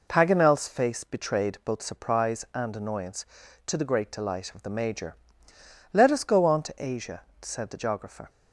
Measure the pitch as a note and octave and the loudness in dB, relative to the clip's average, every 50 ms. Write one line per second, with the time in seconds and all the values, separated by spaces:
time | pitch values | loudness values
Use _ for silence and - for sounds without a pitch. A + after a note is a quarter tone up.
0 | _ _ - E3+ E3+ E3+ G3 F3+ E3 D3+ D3 C#3+ - - - - B2+ A#2+ A#2 - | _ _ 2 4 4 6 6 6 8 6 6 4 0 -10 -4 -2 -2 -2 -2 -6
1 | - _ - B2+ - - A#2+ G2+ G2+ G2+ G2 - _ - A2 - - - A2 _ | -10 _ -10 -8 -4 -2 0 0 0 0 -2 -4 _ -4 -4 -4 -6 -12 -12 _
2 | - - A2+ A2+ A2+ A2+ A2+ - - _ - B2 B2 A2+ G#2+ A2 G#2 G#2+ G#2+ G2+ | -2 0 0 2 2 0 -2 -6 -10 _ -6 -6 -6 -6 -6 -8 -6 -6 -6 -6
3 | F#2 F2+ G2 - - _ - - - - - _ _ - - D#3 D3+ C3 C3 A2+ | -6 -8 -10 -12 -14 _ -20 -20 -20 -20 -20 _ _ -6 -4 -4 -2 0 0 0
4 | G#2 - - - G#2+ G2+ F2+ F#2 F#2+ - - - - - G2+ A2 A#2 A2+ G#2 - | 0 -2 -8 -6 -4 -4 -4 -4 -6 -12 -16 -12 -10 -8 -4 -4 -4 -4 -4 -6
5 | F#2 D#2+ - _ _ _ _ _ - - _ - - - - - - _ - F#3+ | -10 -12 -12 _ _ _ _ _ -20 -20 _ -20 -20 -20 -20 -20 -20 _ 6 6
6 | A#3+ C#4 D4+ C4 - - A3 F#3+ F3 E3 D#3 D#3 D3+ - - - C#3+ C3+ B2+ A#2+ | 6 6 6 0 0 2 4 4 6 6 4 2 0 -8 -10 -8 -6 -6 -6 -6
7 | - - F2+ F2 _ _ _ _ - - - - A2 G#2 - F#2+ - A2+ G#2+ G2 | -6 -10 -12 -12 _ _ _ _ -14 -12 -8 -8 -8 -10 -8 -6 -2 -2 -2 -4
8 | - G2 - - A2 - _ _ _ _ | -6 -16 -18 -18 -20 -20 _ _ _ _